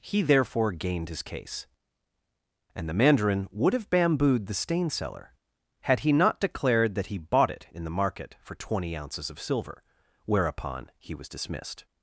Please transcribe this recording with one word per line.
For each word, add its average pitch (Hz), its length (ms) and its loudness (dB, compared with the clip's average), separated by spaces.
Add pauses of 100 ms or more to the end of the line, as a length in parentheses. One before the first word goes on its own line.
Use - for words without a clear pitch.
He 208 220 0
therefore 127 480 4
gained 85 380 -2
his 80 120 -8
case, - 460 -10 (1040)
and 82 160 -6
the 80 40 -4
mandarin 104 600 4
would 135 220 2
have 240 180 -4
bambooed 143 560 2
the 104 80 -6
stain 170 340 -2
seller, 50 440 -8 (480)
had 127 200 2
he 151 120 2
not 170 260 4
declared 113 560 2
that 98 120 -2
he 98 120 -4
bought 123 320 2
it - 220 -10
in 85 100 -8
the 80 80 -4
market 92 500 -4
for - 140 -14
twenty 87 420 -4
ounces 76 320 -10
of 76 120 -12
silver, - 420 -6 (420)
whereupon 76 720 -2
he - 180 -10
was 69 140 -12
dismissed. - 560 -8 (180)